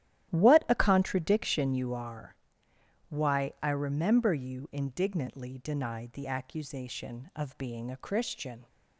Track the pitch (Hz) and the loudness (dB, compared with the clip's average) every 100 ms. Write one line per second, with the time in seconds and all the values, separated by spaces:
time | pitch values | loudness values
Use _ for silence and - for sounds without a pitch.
0 | _ _ _ 165 214 311 - - - 190 | _ _ _ 4 8 8 6 2 6 4
1 | 185 185 160 214 - - 135 127 127 120 | 4 -2 2 0 2 -2 0 0 -2 -4
2 | 117 113 - _ _ _ _ _ _ _ | -6 -10 -16 _ _ _ _ _ _ _
3 | _ 147 151 139 139 - 147 143 143 143 | _ 0 2 2 0 -2 -2 0 0 0
4 | 180 240 220 151 127 127 - 139 139 151 | 4 4 4 0 -2 -8 -6 -4 -4 0
5 | 196 185 131 - 127 131 156 147 123 113 | 0 0 -4 -6 -10 -8 -4 -2 -2 -6
6 | 120 - 139 135 - 156 147 139 127 - | -8 -8 -6 -6 -6 -10 -8 -8 -8 -8
7 | 127 120 127 - 143 - 127 117 120 131 | -10 -10 -12 -8 -8 -6 -8 -6 -8 -10
8 | - 208 233 - 127 120 123 _ _ | -4 -4 -4 -8 -10 -12 -18 _ _